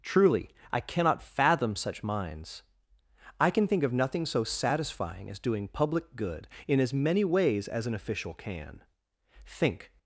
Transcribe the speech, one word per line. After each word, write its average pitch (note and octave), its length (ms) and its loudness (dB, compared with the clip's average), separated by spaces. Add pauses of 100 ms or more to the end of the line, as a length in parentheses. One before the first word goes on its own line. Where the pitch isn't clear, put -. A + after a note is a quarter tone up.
Truly, F3 480 4 (220)
I A#2+ 100 0
cannot E3 400 2
fathom C3+ 540 2
such - 280 -8
minds! F#2 600 -6 (760)
I D#3 100 6
can G#3 180 2
think F#3 160 2
of B2+ 100 0
nothing C3+ 320 0
so A#2+ 180 0
satisfying G#2 880 -4
as G2+ 100 -10
doing G#2 280 -2
public D3+ 480 -2
good F2+ 320 -6 (200)
in C#3 120 4
as B2+ 140 0
many D#3 300 2
ways D#3+ 440 2
as A#2 200 -4
an A#2 60 -2
official G#2 400 -6
can. D#2 500 -12 (600)
Think - 460 -4 (140)